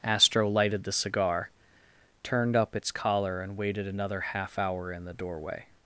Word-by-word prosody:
Astro 110 -1 +7
lighted 105 -1 +2
the 100 - -6
cigar, - - 0 0.7
turned 120 -1 +1
up 110 -3 +3
its - - -2
collar 95 -2 -1
and 100 +1 -9
waited 100 -1 -3
another 100 0 -4
half 95 -1 -5
hour 90 -2 -2
in 90 0 -10
the 90 - -11
doorway. 85 -4 -8
100 Hz, 165 wpm, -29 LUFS, 95-105 Hz, 0.7 s, Astro